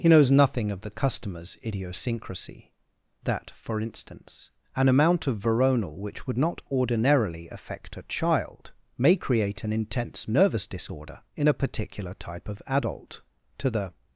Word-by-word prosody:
He 170 - +5
knows 150 -5 +9
nothing 135 -6 +5
of 95 -2 -6
the 105 - -7
customer's 95 -5 -1
idiosyncrasy; 100 0 -4 0.5
that, - - -3
for 110 -2 -5
instance, 110 +1 -6 0.3
an 130 0 +4
amount 155 +5 +5
of 125 -5 +1
veronal 115 - +1
which 105 +1 -7
would 125 -2 -2
not 165 +5 +1
ordinarily 120 - +2
affect - - -11
a - - -8
child - - -1 0.3
may 140 +9 +6
create 105 - -1
an 110 - -2
intense 110 +2 -2
nervous - - +4
disorder - - -6
in 150 - +2
a 150 - +3
particular 105 -7 -3
type 85 +3 -9
of 105 -1 -8
adult. 135 +1 -3 0.4
To 135 - +1
the 100 -6 -3
115 Hz, 150 wpm, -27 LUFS, 100-135 Hz, 0.5 s, knows